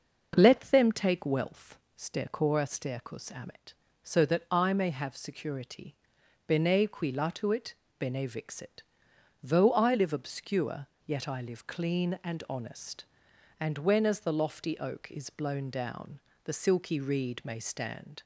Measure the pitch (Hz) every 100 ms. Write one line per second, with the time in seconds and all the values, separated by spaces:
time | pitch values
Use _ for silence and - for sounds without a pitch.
0 | _ _ _ - 202 262 - 269 233 -
1 | 190 180 147 135 - - - - _ _
2 | - - 123 - 151 151 139 - 147 120
3 | - 123 - 127 123 - - _ _ _
4 | - 175 156 170 - 180 185 196 185 135
5 | 139 - - - 156 135 120 - 147 _
6 | _ _ _ _ - 156 165 190 214 -
7 | 147 131 160 - 208 220 - - _ _
8 | 131 131 135 117 - - - - _ _
9 | _ _ _ _ 127 165 208 214 233 254
10 | 180 147 - - - 196 131 - 139 _
11 | - 143 143 131 120 117 - - 170 180
12 | 175 180 170 165 - 131 113 - - -
13 | - _ _ _ _ _ 156 143 165 208
14 | 214 202 - 156 156 - 170 - 135 -
15 | - 147 135 - 147 139 135 127 120 -
16 | - 143 _ _ - 139 - 185 - 151
17 | 135 143 127 120 120 113 - - 113 113
18 | - 147